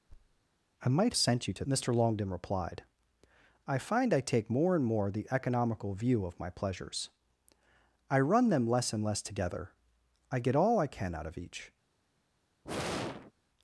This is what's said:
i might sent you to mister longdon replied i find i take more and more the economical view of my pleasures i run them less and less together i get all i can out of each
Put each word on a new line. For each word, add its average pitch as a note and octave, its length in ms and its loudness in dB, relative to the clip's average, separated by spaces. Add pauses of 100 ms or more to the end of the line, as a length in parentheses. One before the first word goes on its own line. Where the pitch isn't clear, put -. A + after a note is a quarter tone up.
(800)
i - 60 2
might F#3 280 4
sent B2 300 2
you F#2+ 80 -2
to - 120 -6
mister C3 300 0
longdon A2 340 2
replied F2+ 540 -4 (800)
i C#3 140 0
find A#3 340 0
i C#3 80 4
take A2+ 300 0
more E3+ 240 4
and C#3+ 100 2
more G#2+ 240 2
the G2+ 220 -4
economical A#2+ 640 0
view A2+ 300 0
of F2 140 -8
my F2 120 -6
pleasures - 580 -6 (1000)
i C3+ 80 6
run G#3+ 300 4
them C3 180 2
less A#2+ 260 0
and G#2+ 100 0
less G#2+ 200 -2
together F2+ 480 -6 (580)
i C3 100 -4
get B2 160 0
all G#3 220 4
i D#3 100 2
can F2+ 280 -6
out D#2 100 -8
of D#2 140 -8
each - 320 -14 (1900)